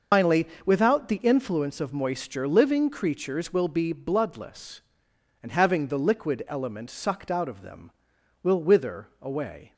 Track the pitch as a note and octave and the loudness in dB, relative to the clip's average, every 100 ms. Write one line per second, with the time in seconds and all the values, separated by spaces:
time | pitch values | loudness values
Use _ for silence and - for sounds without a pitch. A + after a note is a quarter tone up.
0 | _ G3+ F3 D#3+ D#3+ - - F#3+ A3+ C#4+ | _ 4 4 2 0 -6 0 4 4 4
1 | - G3+ A#3 C4 B3 E3 C#3+ - C#3 C#3 | 0 0 4 2 2 -2 -2 -4 -6 -2
2 | C3 C3 - C#3 C#3 F3+ C4+ C#4+ D4 - | -2 -4 -8 -4 2 4 4 2 0 -2
3 | F3 C#3 - C#3+ E3+ F3+ F3 D#3 E3 D3+ | -4 -4 -6 -6 -4 -2 -2 -2 -4 -6
4 | C3+ G3+ A3 A2+ G2+ - - - _ _ | -2 -2 -2 -6 -16 -16 -18 -20 _ _
5 | _ _ _ _ B2 E3+ F#3 F3+ C#3 C#3 | _ _ _ _ -6 2 2 2 -2 0
6 | D#3 A3+ D#3+ B2 - C#3+ B2+ G#2 A#2+ - | 0 0 -2 -4 -4 -6 -6 -8 -12 -6
7 | G#3 F#3+ - F3 D3+ G2 F#2+ F#2 E2+ _ | -6 -6 -4 -4 -4 -8 -16 -18 -20 _
8 | _ _ _ _ F3+ F#3 D#3 G3 B2 F2+ | _ _ _ _ 0 2 6 4 4 -8
9 | G2+ _ C3+ C#3 A#2+ D2 D2+ | -16 _ -8 -6 -8 -12 -20